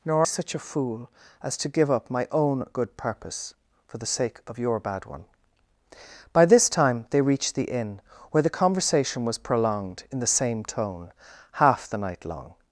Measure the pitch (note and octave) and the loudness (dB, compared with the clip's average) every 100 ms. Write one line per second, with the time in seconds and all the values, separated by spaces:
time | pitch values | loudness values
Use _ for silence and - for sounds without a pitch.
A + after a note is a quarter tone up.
0 | D#3+ D#3 D#3+ - E3 D#3 - D3+ C3 A2+ | 0 2 2 0 -6 -8 -4 -4 -2 -6
1 | B2 _ - _ - - D3+ D#3+ C#3+ B2 | -12 _ -20 _ -8 -6 -2 2 4 2
2 | - B2+ B2 D#3 D3 C3+ - - A#2 - | 0 -4 0 0 2 0 -4 -4 -4 -4
3 | A#2+ - - - - _ _ _ _ A2+ | -6 -6 -10 -12 -14 _ _ _ _ -10
4 | A2 - A#2+ - - A#2+ A#2+ A2 G#2+ F#2+ | -8 -2 -4 -4 -16 -4 -2 -2 -2 -6
5 | A2 - - _ _ _ _ _ _ - | -8 -16 -16 _ _ _ _ _ _ -20
6 | - - - E3 E3+ A#3 - - C#3 A#2+ | -20 -20 0 4 8 8 6 2 2 2
7 | A2+ C#3+ C#3 C#3 - - - B2 G#2+ G2+ | 0 2 2 0 -2 -4 -4 -4 -6 -10
8 | _ - - D#3 D#3 - F#3 F#3 - D3+ | _ -20 -2 0 0 2 2 2 2 2
9 | C3 C3 A#2 A2+ - A#2+ A2+ G#2 F#2+ F2+ | 0 -2 -4 -4 -2 2 2 0 -6 -12
10 | - C3 A#2+ - B2+ A2+ G#2 - G#2 F2 | -10 -4 -2 0 0 -4 -6 -6 -6 -6
11 | E2+ _ - - - - C#3+ A#2+ - G#2+ | -14 _ -20 -20 -18 4 4 4 -4 -6
12 | G2 F2 E2+ D#2 C2 - _ | -6 -8 -10 -10 -12 -20 _